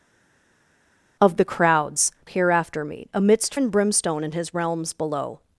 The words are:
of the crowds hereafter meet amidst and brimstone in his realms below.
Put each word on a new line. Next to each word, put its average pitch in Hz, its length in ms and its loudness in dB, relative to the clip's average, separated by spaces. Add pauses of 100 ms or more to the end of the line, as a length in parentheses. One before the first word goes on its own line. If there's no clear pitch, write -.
(1200)
of 190 160 6
the 190 80 2
crowds 160 680 0 (120)
hereafter 170 580 0
meet - 300 -12
amidst 202 420 2
and 262 160 0
brimstone 180 540 0
in 156 80 -6
his 165 220 -8
realms 170 380 -4
below. 143 480 -6 (200)